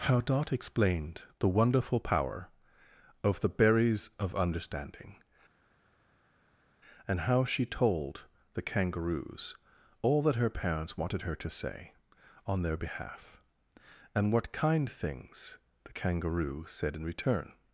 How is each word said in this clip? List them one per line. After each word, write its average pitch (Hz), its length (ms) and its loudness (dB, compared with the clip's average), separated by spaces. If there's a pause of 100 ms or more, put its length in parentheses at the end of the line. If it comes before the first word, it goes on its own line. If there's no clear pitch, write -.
How 127 140 6
Dot 135 320 0
explained 90 720 0 (120)
the 98 120 4
wonderful 120 500 4
power 73 520 0 (720)
of 101 200 2
the 98 80 2
berries 113 680 4
of 92 160 -4
understanding, 82 880 -4 (1900)
and 90 140 0
how 127 220 2
she 127 220 0
told 85 600 0 (260)
the - 100 -4
Kangaroos 85 960 -4 (440)
all 143 220 2
that 147 140 2
her 117 120 2
parents 80 480 -2
wanted 82 260 -2
her 82 120 -4
to - 160 -6
say 53 440 -6 (520)
on 92 160 0
their 80 140 0
behalf, - 640 -10 (760)
and 104 180 2
what 117 200 0
kind 156 360 2
things - 680 -8 (240)
the - 100 -20
Kangaroo 82 760 -2
said 73 260 -2
in 78 80 -8
return. 85 520 -2 (200)